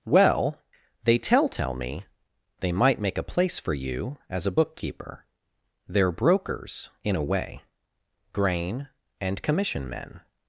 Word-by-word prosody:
"Well, - - +5 0.4
they 115 +1 +5
tell - - +5
tell 65 - -2
me 60 0 -6 0.5
they 90 - -1
might 120 +8 +4
make 100 -2 -1
a - - -3
place 180 0 +1
for 75 - -2
you 65 - -5
as 95 +1 -1
a 95 - -2
bookkeeper. - - -2 0.6
They're 95 -1 +3
brokers 175 - +1
in 100 -2 +1
a 75 - -1
way, - - -3 0.7
grain 100 +7 -1 0.3
and 95 0 -2
commission 150 - 0
men. - - -10
95 Hz, 135 wpm, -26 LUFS, 85-125 Hz, 0.7 s, Well